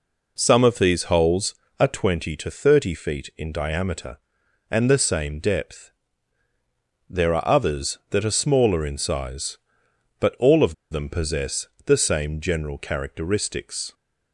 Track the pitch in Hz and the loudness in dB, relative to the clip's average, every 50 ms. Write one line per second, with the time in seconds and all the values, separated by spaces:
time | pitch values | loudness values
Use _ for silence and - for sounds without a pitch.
0 | _ _ _ _ _ _ _ - - - 127 120 123 120 113 - 101 90 87 82 | _ _ _ _ _ _ _ -2 4 4 6 6 6 4 4 4 2 2 2 0
1 | - - 90 85 82 82 87 95 - - - _ _ _ _ _ 135 131 - - | 0 0 2 4 4 4 2 0 -2 -6 -10 _ _ _ _ _ 0 0 0 -2
2 | - 98 87 80 - 85 78 - - 85 - - - 139 147 147 - 98 80 - | 0 0 0 0 -4 -6 -8 -8 -8 -10 -10 0 4 4 4 4 4 0 -6 -4
3 | - 80 73 69 - - _ - 78 80 78 82 73 78 78 85 92 95 82 - | -6 -6 -6 -6 -8 -12 _ -10 -10 -8 -6 -4 -4 -2 -2 -2 -2 -4 -6 -6
4 | - 67 57 _ _ _ _ _ _ _ _ _ _ _ - 113 120 127 139 135 | -8 -14 -14 _ _ _ _ _ _ _ _ _ _ _ 0 0 4 4 4 4
5 | - - 92 80 73 73 76 78 - 104 98 78 - _ - - - _ _ _ | 2 0 0 -2 -2 -4 -6 -4 -2 0 -2 -2 -4 _ -16 -20 -20 _ _ _
6 | _ _ _ _ _ _ _ _ _ _ _ _ _ _ _ _ _ _ _ _ | _ _ _ _ _ _ _ _ _ _ _ _ _ _ _ _ _ _ _ _
7 | _ _ - 90 85 85 82 80 - - 135 147 113 80 73 69 69 - - _ | _ _ -2 0 2 2 2 0 2 2 2 2 2 0 -2 -2 -6 -8 -10 _
8 | _ _ - 101 104 110 101 - - 147 143 131 123 110 90 80 76 71 71 69 | _ _ -2 0 0 0 -2 -2 0 2 4 4 4 4 2 0 -2 -4 -6 -6
9 | - - 82 69 65 64 65 69 - - - _ _ _ _ _ _ _ _ _ | -4 -4 -4 -4 -4 -8 -10 -10 -10 -10 -12 _ _ _ _ _ _ _ _ _
10 | _ _ _ _ - 104 - _ 120 131 156 160 131 85 78 _ _ _ 80 76 | _ _ _ _ -2 -2 0 _ 4 6 6 6 4 2 0 _ _ _ -6 -6
11 | 73 71 - 85 80 76 80 71 69 67 - - - _ _ _ _ - 143 - | -6 -4 -4 -4 -4 -2 -4 -4 -4 -6 -6 -10 -10 _ _ _ _ 2 2 2
12 | - - 90 78 73 76 78 78 76 92 85 80 76 73 71 69 - - 82 71 | 4 0 0 -2 -2 -4 -6 -4 -2 -2 -2 -2 -4 -6 -8 -10 -8 -6 -6 -6
13 | 69 69 _ - 80 87 104 101 - - - 69 - _ - - - - _ _ | -6 -8 _ -8 -4 -2 -2 -2 -2 -6 -8 -8 -10 _ -12 -12 -12 -12 _ _
14 | _ _ _ _ _ _ | _ _ _ _ _ _